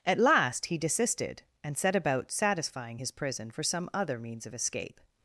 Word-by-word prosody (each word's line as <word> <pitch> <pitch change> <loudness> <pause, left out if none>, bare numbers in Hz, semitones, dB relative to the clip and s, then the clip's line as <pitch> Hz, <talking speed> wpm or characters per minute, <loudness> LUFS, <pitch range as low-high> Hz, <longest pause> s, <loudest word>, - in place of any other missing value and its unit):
At 185 +1 +2
last 240 - +6
he 170 -2 -3
desisted 185 +9 0 0.2
and 145 -2 -7
set 190 +5 +3
about 145 -10 0
satisfying 135 - -1
his 130 -1 -4
prison 120 -6 -6
for 155 +8 -8
some 175 +3 0
other 190 -11 -2
means 115 -1 -11
of - - -13
escape. 120 - -3
150 Hz, 185 wpm, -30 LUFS, 125-190 Hz, 0.2 s, last